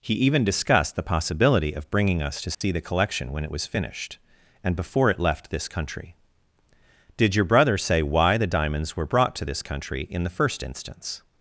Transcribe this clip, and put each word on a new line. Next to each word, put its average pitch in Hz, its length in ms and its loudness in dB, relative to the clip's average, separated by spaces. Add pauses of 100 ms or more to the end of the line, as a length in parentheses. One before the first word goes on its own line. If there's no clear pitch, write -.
He 107 120 0
even 135 280 2
discussed 98 520 2
the 85 80 -4
possibility 82 680 2
of 71 180 -8
bringing 95 320 2
us 71 180 -6
to 90 100 -6
see 98 200 -4
the 85 100 -2
collection 87 520 -2
when 76 100 -4
it 76 80 -6
was - 160 -6
finished - 520 -8 (440)
and 90 140 0
before 117 340 2
it - 80 -2
left 82 320 -2
this - 160 -6
country." - 480 -10 (1000)
"Did 104 180 4
your 104 100 4
brother 117 320 6
say 82 260 2
why 80 340 4
the 113 100 0
diamonds 76 480 -2
were 80 120 -4
brought 123 300 0
to - 80 -6
this 69 200 -6
country 71 480 -8
in 87 120 -4
the 85 60 -2
first - 340 -2
instance?" - 600 -12 (180)